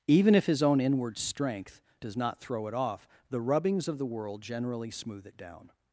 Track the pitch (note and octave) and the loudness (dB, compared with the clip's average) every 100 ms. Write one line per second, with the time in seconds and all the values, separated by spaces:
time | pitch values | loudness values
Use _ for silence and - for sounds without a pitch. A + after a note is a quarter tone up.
0 | - D#3 G3+ G#3 E3+ C#3+ D3 C#3 C3 C#3 | 6 6 8 6 4 2 4 4 2 0
1 | A#2+ G#2+ - - C#3 G#2 F#2 - _ _ | -2 -6 -8 -4 -4 -4 -10 -20 _ _
2 | A#2 G#2 A#2+ - - A#2 G#2+ A#2 B2+ G2 | -8 -4 -4 -4 -6 -4 -4 -2 -2 -4
3 | _ _ _ B2+ A#2 D3+ F#3 G3 E3+ C#3+ | _ _ _ -4 2 2 2 0 -2 -4
4 | C3+ A2+ G#2 G#2 G#2+ A#2+ B2 A#2 A2+ - | -4 -4 -6 -8 -8 -6 -4 -4 -8 -10
5 | A#2 G2+ F#2+ - F2+ E2 F2 _ _ | -10 -10 -14 -16 -16 -16 -20 _ _